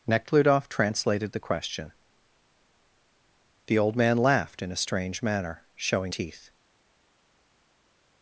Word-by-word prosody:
Nekhludoff 140 +5 +4
translated 105 -1 0
the - - -5
question. - - -5 1.7
The 110 - +2
old 105 +1 +2
man 120 -1 +4
laughed 125 - +2
in 95 -2 -6
a - - -9
strange 95 0 -2
manner, 95 -7 -4
showing 95 -1 -2
teeth. 90 -3 -8
105 Hz, 100 wpm, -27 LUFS, 95-120 Hz, 1.7 s, Nekhludoff